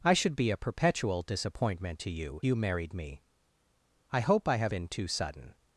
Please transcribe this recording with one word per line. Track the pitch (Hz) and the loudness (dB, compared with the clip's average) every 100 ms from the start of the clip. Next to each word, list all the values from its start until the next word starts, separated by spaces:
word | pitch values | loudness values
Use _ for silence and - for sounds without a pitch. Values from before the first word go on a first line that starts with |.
I | 170 | 6
should | 180 190 | 4 4
be | 139 117 | 2 2
a | 98 | 2
perpetual | - - 165 - 113 90 | -4 2 2 4 0 0
disappointment | - 95 - - 113 87 92 - | -2 -4 -4 0 -2 0 -6 -6
to | 101 | -6
you | 82 76 73 | -4 -6 -2
you | 131 | 0
married | 117 104 87 82 | 2 0 0 -2
me. | 92 76 69 _ _ _ _ _ _ _ _ _ | -8 -8 -12 _ _ _ _ _ _ _ _ _
I | 131 | -2
hope | 117 208 - | 2 2 2
I | 120 | 0
have | 110 | 0
been | 95 85 | -2 -4
too | - 90 | -6 -4
sudden. | - 76 71 64 - _ | -4 -4 -6 -18 -20 _